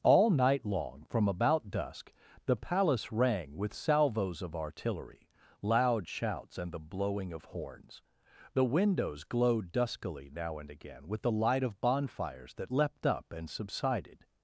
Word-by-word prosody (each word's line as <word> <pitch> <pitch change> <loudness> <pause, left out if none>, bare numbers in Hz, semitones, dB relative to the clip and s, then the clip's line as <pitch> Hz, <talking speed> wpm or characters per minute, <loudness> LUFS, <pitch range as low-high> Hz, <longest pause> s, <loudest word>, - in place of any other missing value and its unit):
All 220 +2 +8
night 135 -4 +4
long, 75 -8 -3
from 110 -3 +2
about 110 - +2
dusk, - - -6 0.4
the 125 - +5
palace 160 - +1
rang 110 - +1
with 105 +4 -3
salvos 115 - +2
of 85 -3 -6
artillery, 80 -2 -5 0.3
loud 115 -2 +3
shouts - - -4
and 90 -1 -4
the 85 - -7
blowing 95 +3 -3
of 80 -1 -9
horns: - - -10 0.5
the 130 - +5
windows 150 - +2
glowed 120 -4 +2
duskily 90 - -2
now 85 0 -5
and 75 -1 -11
again 75 -1 -15
with 110 +3 -4
the 120 - +2
light 115 +4 +3
of 120 -7 -2
bonfires 125 - -1
that 110 - -7
leapt 145 +2 +1
up - - 0
and 80 -1 -8
subsided. 110 +2 -3
105 Hz, 155 wpm, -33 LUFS, 85-125 Hz, 0.5 s, All